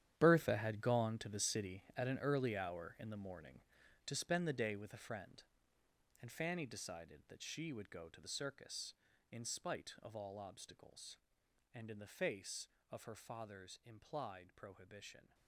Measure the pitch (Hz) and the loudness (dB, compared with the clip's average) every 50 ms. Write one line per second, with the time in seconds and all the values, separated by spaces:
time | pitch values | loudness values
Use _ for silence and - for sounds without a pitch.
0 | _ _ _ _ 151 165 170 160 - - 110 104 110 110 110 104 - 123 120 120 | _ _ _ _ 12 12 12 12 8 4 2 4 2 0 0 2 4 6 6 8
1 | 113 110 110 110 - 110 104 101 - - - 113 104 92 92 95 - - - - | 6 4 2 -2 -4 -4 0 2 2 2 2 0 0 -2 -6 -8 -12 -8 -2 0
2 | 127 127 135 - - 139 143 139 127 123 104 98 95 87 87 85 85 82 - - | 0 2 2 2 4 4 4 6 4 4 2 2 2 0 -2 -4 -6 -8 -8 -8
3 | 104 110 107 101 98 95 90 87 85 65 64 - - _ - - - - - _ | -6 -6 -4 -4 -4 -6 -6 -8 -10 -14 -16 -16 -20 _ -20 -20 -20 -20 -20 _
4 | _ - 147 - - - 170 175 175 160 139 123 117 110 104 101 104 104 - 110 | _ -4 -4 -4 2 2 4 4 4 2 4 4 2 2 2 -2 -6 -8 -10 -14
5 | - - 117 101 90 - - - - _ _ _ _ _ _ _ _ _ _ _ | -8 -6 -6 -6 -6 -10 -16 -20 -20 _ _ _ _ _ _ _ _ _ _ _
6 | _ _ _ - - 117 - - 160 170 180 175 151 110 110 98 - - 90 85 | _ _ _ -14 -12 -12 -4 -2 0 0 0 0 -2 -4 -4 -6 -6 -6 -6 -8
7 | 82 73 76 73 - - - - - - - 143 160 165 135 110 101 - - 87 | -8 -12 -16 -20 -18 -18 -12 -10 -8 -6 -4 -4 -4 -4 -4 -4 -6 -6 -8 -8
8 | 82 82 - 80 78 - - - 143 139 127 - - - - - - - - _ | -8 -10 -12 -12 -8 -6 -4 -2 -4 -4 -4 -8 -12 -8 -6 -6 -6 -8 -10 _
9 | _ _ _ _ _ _ - 117 117 - - - - 180 156 92 - - - - | _ _ _ _ _ _ -10 -6 -4 -4 -4 -4 -2 -4 -4 -4 -6 -12 -14 -12
10 | - 113 107 110 101 98 98 104 101 95 - - - - - - - - 64 - | -12 -8 -6 -6 -6 -6 -6 -6 -8 -8 -8 -12 -14 -14 -14 -18 -18 -18 -16 -14
11 | - - - _ _ _ _ _ _ _ _ _ _ _ - 123 110 110 110 104 | -14 -14 -14 _ _ _ _ _ _ _ _ _ _ _ -12 -10 -8 -8 -8 -8
12 | 104 98 - - 185 175 113 98 92 - - - - _ _ _ _ _ - 117 | -10 -12 -2 2 2 2 2 0 -6 -6 -6 -6 -8 _ _ _ _ _ -10 -8
13 | - 120 110 - - - 123 113 113 101 101 95 92 92 - - _ 120 113 104 | -8 -8 -10 -10 -8 -8 -6 -6 -6 -6 -8 -12 -10 -12 -16 -16 _ -18 -18 -18
14 | - - - 151 131 107 95 92 90 90 _ - - 101 92 - 92 98 107 101 | -12 -6 -4 -2 -2 -2 -6 -10 -14 -16 _ -12 -10 -10 -10 -12 -16 -14 -14 -12
15 | - - - - - - _ _ _ | -12 -12 -14 -16 -20 -20 _ _ _